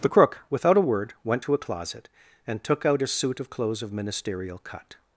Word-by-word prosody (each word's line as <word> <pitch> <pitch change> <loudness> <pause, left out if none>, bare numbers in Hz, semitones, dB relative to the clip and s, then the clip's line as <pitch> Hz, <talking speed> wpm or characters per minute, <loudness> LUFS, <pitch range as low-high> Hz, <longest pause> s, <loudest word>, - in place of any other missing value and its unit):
The - - +3
crook, - - +7
without 180 +4 +5
a 195 - +5
word, 100 0 -1
went 120 +2 0
to 145 - -1
a - - +4
closet 85 -3 -8 0.4
and 110 -2 -6
took 150 +1 0
out 140 -2 +4
a 135 - 0
suit 135 0 -1
of 135 -1 -8
clothes 110 -3 -3
of 110 -3 -9
ministerial 100 -3 -6
cut. - - -15
115 Hz, 220 wpm, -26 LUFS, 105-140 Hz, 0.4 s, crook